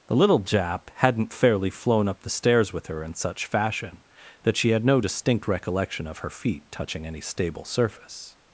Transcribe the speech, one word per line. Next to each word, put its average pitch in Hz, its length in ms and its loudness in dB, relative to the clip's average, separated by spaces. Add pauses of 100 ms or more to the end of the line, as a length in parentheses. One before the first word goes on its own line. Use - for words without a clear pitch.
The - 80 0
little 170 240 6
Jap 95 560 0
hadn't 113 380 0
fairly 101 360 2
flown 107 380 2
up 95 140 -4
the - 80 -10
stairs 120 440 2
with 82 140 -8
her 78 160 -8
in 82 100 -8
such - 320 -6
fashion 107 560 -2 (420)
that 110 140 2
she 120 120 2
had 113 140 2
no 135 160 6
distinct 110 460 -2
recollection 92 640 -2
of 78 120 -12
her 80 100 -8
feet - 420 -6
touching 78 340 -8
any 78 140 -8
stable 85 440 -6
surface. - 720 -4 (180)